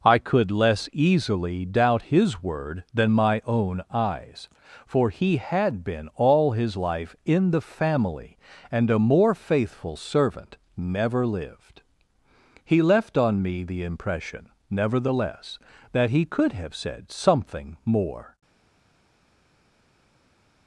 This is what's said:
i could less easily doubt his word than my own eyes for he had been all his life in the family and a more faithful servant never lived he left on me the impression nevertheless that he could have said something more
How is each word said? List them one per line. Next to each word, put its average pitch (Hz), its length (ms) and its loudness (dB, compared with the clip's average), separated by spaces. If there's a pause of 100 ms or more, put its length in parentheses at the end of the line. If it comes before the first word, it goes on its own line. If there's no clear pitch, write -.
i 117 140 6
could 117 320 0
less 107 420 0
easily 95 720 0
doubt 117 380 2
his 151 380 0
word 80 420 -8 (100)
than 113 180 2
my 107 340 2
own 95 460 -2
eyes 101 560 -6 (380)
for 123 240 2
he 185 260 0
had 156 480 -4
been 78 320 -8
all 139 360 4
his 110 260 -2
life 85 380 -6 (100)
in 180 260 2
the 165 100 0
family 117 760 -4 (340)
and 117 180 2
a 110 100 4
more 165 340 4
faithful 101 640 -4
servant - 580 -2 (220)
never 110 480 -2
lived - 560 -8 (840)
he 165 180 2
left 190 360 2
on 110 240 2
me 90 220 -4
the 90 200 -6
impression 85 640 -6 (220)
nevertheless 117 880 -2 (340)
that 123 200 2
he 156 120 2
could 277 300 0
have 85 220 -10
said - 360 -10
something 82 720 0
more 85 520 -2 (2250)